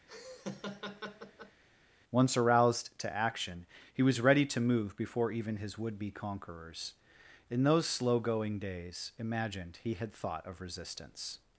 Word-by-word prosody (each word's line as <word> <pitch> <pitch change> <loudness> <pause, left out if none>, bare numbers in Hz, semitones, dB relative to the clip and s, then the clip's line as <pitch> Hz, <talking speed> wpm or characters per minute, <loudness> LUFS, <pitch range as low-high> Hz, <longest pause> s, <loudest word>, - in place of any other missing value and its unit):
Once 130 +2 +5
aroused 120 0 +6
to - - -4
action, 95 -6 -2 0.3
he 130 - +1
was 130 -2 +5
ready 140 +3 +8
to 135 -3 -1
move 115 -4 +2
before 115 0 -1
even 110 -1 -3
his 105 -1 -8
would 110 -1 -5
be 105 -1 -6
conquerors, 85 -5 -9 0.6
in 125 +2 +2
those 155 +2 +6
slow 120 -3 +3
going 110 -3 -1
days, 90 -3 -7
imagined 110 -7 -4
he 115 -1 -3
had 115 -2 -7
thought - - -6
of 95 0 -12
resistance. 90 -3 -8
115 Hz, 135 wpm, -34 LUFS, 100-120 Hz, 0.6 s, ready